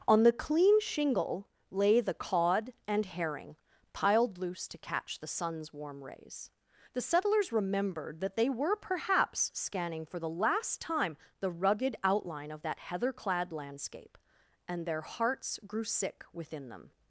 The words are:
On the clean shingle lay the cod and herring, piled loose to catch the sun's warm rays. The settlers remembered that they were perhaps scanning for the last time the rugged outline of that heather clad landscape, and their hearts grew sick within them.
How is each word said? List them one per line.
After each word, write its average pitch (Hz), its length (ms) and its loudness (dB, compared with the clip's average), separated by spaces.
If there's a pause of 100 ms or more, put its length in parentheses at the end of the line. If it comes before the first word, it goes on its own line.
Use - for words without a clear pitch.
On 220 160 6
the 233 80 10
clean 359 500 4
shingle 226 640 0 (220)
lay 202 320 4
the 196 140 -2
cod 185 580 0 (140)
and 208 180 2
herring, 160 500 -4 (380)
piled 208 460 2
loose 180 300 -4
to 165 100 -14
catch - 400 -6
the 151 80 -10
sun's 165 440 -4
warm 143 320 -10
rays. - 460 -14 (440)
The 254 80 -2
settlers 403 500 2
remembered 190 680 0
that 190 160 -2
they 233 140 4
were 277 260 2
perhaps - 760 0
scanning 170 520 -4
for 170 140 -8
the 160 100 -2
last 233 520 -2
time 220 360 -2 (220)
the 190 120 0
rugged 208 520 2
outline 165 480 0
of 151 120 -10
that 156 160 -2
heather 220 340 -2
clad 180 400 -2
landscape, 143 640 -10 (500)
and 175 180 -4
their 156 160 -2
hearts - 680 -2
grew 220 160 -4
sick - 400 -4 (100)
within 147 360 -8
them. 87 220 -14 (200)